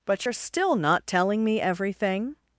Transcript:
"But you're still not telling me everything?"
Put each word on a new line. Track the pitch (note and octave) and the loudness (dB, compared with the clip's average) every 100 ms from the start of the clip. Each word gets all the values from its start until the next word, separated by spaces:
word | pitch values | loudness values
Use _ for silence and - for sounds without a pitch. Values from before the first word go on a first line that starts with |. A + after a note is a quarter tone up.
"But | - G3 | -2 -2
you're | B3 | -2
still | A3+ - - F#4+ B3 | -6 -6 -2 2 2
not | D3 E3+ - | 4 2 2
telling | F3+ F#3+ G#3+ | 0 2 2
me | A3 A3 | 2 0
everything?" | F#3 F3+ G3 G3 G3+ F#3+ A#3+ D4 _ | 0 -2 -4 -2 -2 -2 -6 -10 _